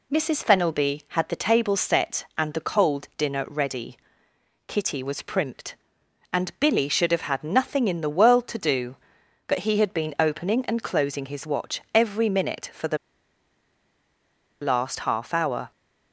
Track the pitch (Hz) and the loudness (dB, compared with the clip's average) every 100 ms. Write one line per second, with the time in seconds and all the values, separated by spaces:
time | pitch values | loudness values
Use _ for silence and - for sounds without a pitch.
0 | _ 302 - 302 - 190 175 156 143 147 | _ -2 0 -2 4 4 4 2 0 -2
1 | _ - - 170 - 233 214 196 - 151 | _ -2 -2 -4 2 2 4 -2 2 0
2 | - - - - 156 156 - - 175 143 | 0 -6 -8 -4 -2 -4 0 2 2 0
3 | - - 143 139 135 147 139 127 117 - | -8 -4 -2 -2 -4 -2 -2 -4 -8 -14
4 | _ _ _ _ _ _ - - - 139 | _ _ _ _ _ _ -4 -4 -2 -4
5 | 131 143 - 196 139 - - - _ _ | -4 -6 -4 -2 -2 -8 -16 -18 _ _
6 | _ _ _ 180 180 _ 302 202 139 - | _ _ _ -2 -2 _ 2 2 0 0
7 | 170 165 - 139 151 214 254 277 226 170 | 2 0 -2 -4 2 0 2 0 0 0
8 | 156 151 226 247 233 214 160 131 123 131 | -2 6 6 6 2 -4 0 0 -2 -10
9 | _ _ _ _ - 147 214 214 214 - | _ _ _ _ -4 -2 2 2 2 0
10 | 156 - 160 151 180 233 254 226 - 165 | -2 0 0 0 -2 0 0 -4 0 0
11 | 143 143 131 139 156 139 - - _ 226 | 0 -4 -6 -8 -4 -4 -4 -12 _ 2
12 | 226 202 226 190 151 - - - 156 151 | 2 2 2 2 -2 -6 -12 -8 -4 -4
13 | _ _ _ _ _ _ _ _ _ _ | _ _ _ _ _ _ _ _ _ _
14 | _ _ _ _ _ _ 143 123 135 - | _ _ _ _ _ _ 0 0 0 -4
15 | - 113 - 165 156 123 123 _ _ _ | -2 -2 0 0 0 -2 -6 _ _ _
16 | _ | _